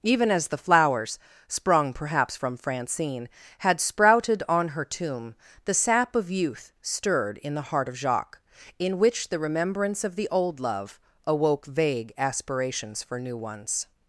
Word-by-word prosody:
Even 235 0 +4
as 175 -6 +2
the 150 - -4
flowers, 145 -10 +4 0.3
sprung 155 -7 +3
perhaps 150 +3 -1
from 130 -2 -4
Francine, 125 0 -4 0.3
had 180 -4 +3
sprouted 220 +1 +5
on 170 0 +2
her 155 0 -5
tomb 125 -9 -7 0.3
the 200 - 0
sap 240 +4 +4
of 210 -7 0
youth 170 - -3
stirred 105 0 -1
in 145 +1 -7
the 150 -1 -6
heart 140 -4 0
of 125 0 -9
Jacques, 130 -2 -2 0.4
in 185 +1 -2
which 230 +4 +3
the 175 - -3
remembrance 190 +7 -1
of 195 -4 -4
the 210 - -2
old 180 -4 0
love 100 -6 -5 0.3
awoke 150 -1 +1
vague 135 -7 -1
aspirations 130 -5 -3
for 125 0 -8
new 125 -1 -7
ones. 110 -1 -4
150 Hz, 160 wpm, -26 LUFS, 125-185 Hz, 0.4 s, sprouted